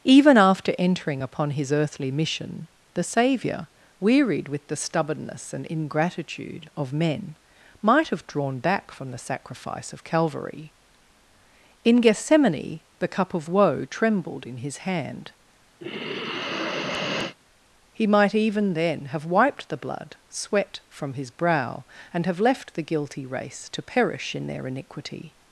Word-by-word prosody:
Even 285 +2 +10
after 190 -1 +7
entering 180 -6 0
upon 145 +3 -3
His 145 0 -2
earthly 150 -2 -1
mission, 160 +4 -3 0.3
the 175 - -1
Saviour, 230 - +1 0.3
wearied 250 - +4
with 145 0 -7
the 150 - -4
stubbornness 155 0 -4
and 135 - -8
ingratitude 160 +1 -4
of 145 -1 -6
men, 160 +2 -2 0.5
might 240 +10 +6
have 210 -7 -5
drawn 135 -3 -4
back 175 +9 0
from 135 -1 -12
the 120 - -11
sacrifice - - -9
of - - -16
Calvary. 160 -2 -2 1.1
In 235 +1 +7
Gethsemane 235 - +4 0.2
the 180 - 0
cup 190 -1 -2
of 170 -2 -4
woe 190 -7 +4
trembled 205 - -1
in 120 +2 -12
His 140 +1 -8
hand. 185 -2 -6 2.6
He 225 - -1
might 205 0 +5
even 215 -3 +2
then 160 -3 -1
have 155 +2 -7
wiped 210 +11 +3
the - - -5
blood - - -10
sweat 200 -2 -2
from 140 -4 -9
His 135 -3 -8
brow, 150 -4 0 0.3
and 175 0 -2
have 185 -1 -1
left 250 +4 +1
the 165 - -4
guilty 145 -2 -5
race 130 0 -9
to - - -7
perish - - -1
in 70 0 -6
their 75 - -7
iniquity. 150 +5 -11
165 Hz, 140 wpm, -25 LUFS, 145-200 Hz, 2.6 s, Even